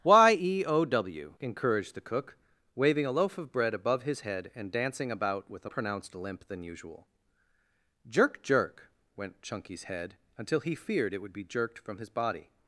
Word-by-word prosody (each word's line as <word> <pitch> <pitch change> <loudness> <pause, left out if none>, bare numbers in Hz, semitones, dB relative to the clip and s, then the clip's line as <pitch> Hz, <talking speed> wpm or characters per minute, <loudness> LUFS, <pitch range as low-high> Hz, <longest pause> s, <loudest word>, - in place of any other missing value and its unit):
"Y 220 +5 +12
e 190 +2 0
o 155 0 +4
w!" 85 - -2
encouraged - - -1
the - - -11
cook, - - -5 0.4
waving 145 +3 +4
a 130 - -1
loaf 190 +8 +1
of 165 -7 -9
bread 115 -1 +1
above 125 +1 +1
his 145 +1 -3
head 95 -4 -6
and 100 -5 -9
dancing 130 +2 -2
about 100 -3 -2
with - - -14
a - - -9
pronounced 100 -1 -5
limp 95 +1 -9
than 95 -3 -9
usual. 85 -1 -14 1.0
Jerk, - - +4
jerk, - - +1 0.2
went - - -10
Chunky's - - -9
head 90 0 -8 0.2
until 150 +7 0
he 165 +1 -3
feared 200 - -1
it 100 - -5
would 105 -3 -13
be 100 0 -9
jerked 115 +5 -3
from 105 -3 -11
his 110 -2 -12
body. 115 -2 -3
115 Hz, 185 wpm, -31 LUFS, 100-150 Hz, 1.0 s, Y